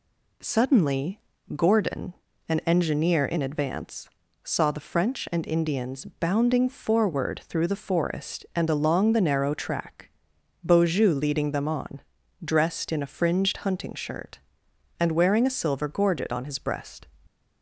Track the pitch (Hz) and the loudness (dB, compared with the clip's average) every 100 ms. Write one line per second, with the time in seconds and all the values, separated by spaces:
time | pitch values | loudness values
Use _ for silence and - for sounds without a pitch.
0 | _ _ _ _ - - 262 240 147 135 | _ _ _ _ -2 0 4 4 4 2
1 | 147 208 _ _ _ 151 170 220 165 - | -2 -6 _ _ _ 0 4 4 2 -4
2 | - - _ _ - 160 - 175 165 151 | -8 -10 _ _ -2 0 4 2 2 0
3 | 165 165 139 - 135 147 143 73 - - | 2 2 0 -2 -2 -2 -4 -4 -8 -14
4 | - _ _ _ - - 151 147 - 175 | -18 _ _ _ -8 0 0 0 -2 0
5 | 208 269 - - - 160 156 139 123 135 | 0 -2 -4 -4 -2 -2 0 -2 -4 -8
6 | - _ 165 202 240 247 254 - - 226 | -12 _ -2 2 2 2 0 -4 -2 2
7 | 208 143 117 - - 165 170 196 - 180 | 2 0 -2 -6 -4 -2 -2 -2 -2 -2
8 | 135 - - - - - 165 151 156 175 | -2 -6 -10 -14 -6 -2 0 2 2 2
9 | 214 226 170 139 139 156 - 143 - - | 2 2 2 2 0 -2 -4 -6 -8 -20
10 | - _ _ _ _ _ 165 170 170 175 | -20 _ _ _ _ _ 4 4 4 4
11 | 214 143 147 147 147 143 147 151 - - | 4 4 0 0 0 -2 -2 -4 -6 -14
12 | _ _ _ _ 151 156 165 - - 156 | _ _ _ _ 0 2 2 -2 -4 -4
13 | 143 - 170 180 196 - 202 190 - - | -4 -2 0 2 0 -2 -4 -4 -6 -10
14 | - - - - _ _ _ _ _ _ | -8 -10 -10 -18 _ _ _ _ _ _
15 | 170 160 180 214 254 - 160 139 147 - | 0 4 4 4 2 0 -2 -2 -4 0
16 | 202 151 - 123 139 135 - 107 - - | 0 0 -4 -6 -6 -6 -6 -6 -8 -20
17 | - - - _ _ _ | -20 -20 -20 _ _ _